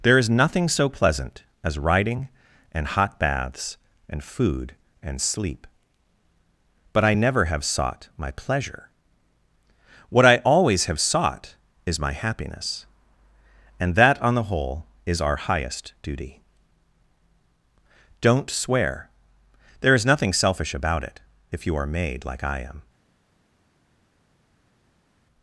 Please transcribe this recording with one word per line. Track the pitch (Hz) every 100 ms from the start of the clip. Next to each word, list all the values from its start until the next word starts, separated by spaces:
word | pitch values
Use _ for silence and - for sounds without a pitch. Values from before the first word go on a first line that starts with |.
There | 120 131
is | 113
nothing | 117 151 185 175
so | - 139
pleasant | - 85 71 64 - _ _
as | 82 73
riding | 76 92 101 131 135 _ _ _ _
and | 80 73
hot | - 98 -
baths | 73 69 65 - - - _ _ -
and | 76
food | - - 113 65 62 - _ _
and | 80 67
sleep. | - - 95 67 - _ _ _ _ _ _ _ _ _ _ _ _
But | 110
I | 110
never | 107 120 127
have | 82 78
sought | - - 65 - -
my | - 71
pleasure. | - - 135 - - - _ _ _ _ _ _ _ _ _ _ - -
What | 120
I | 127 120
always | 123 160 165 95
have | - 78
sought | - 156 120 - - - _ _
is | - 80
my | 71
happiness. | 71 113 110 73 80 - - - _ _ _ _ _ _ - - -
And | 90
that | 87 127 139
on | 120
the | 123 101
whole | 87 67 71 - _
is | - 85
our | 73
highest | 73 - 87 64 - - _
duty. | - 67 65 - _ _ _ _ _ _ _ _ _ _ _ _ _ _ _ _ _ _
Don't | 117 127 -
swear. | - - 127 78 64 - _ _ _ _ _ _ -
There | 131
is | 131
nothing | 120 147 107
selfish | - 101 92 -
about | 69 80 82
it, | - - _ _ _
if | 85
you | 90
are | 76 71
made | 82 82 64
like | 69 65
I | 71 67
am. | 64 - _ _ _ _ _ _ _ _ _ _ _ _ _ _ _ _ _ _ _ _ _ _ _ _ _ _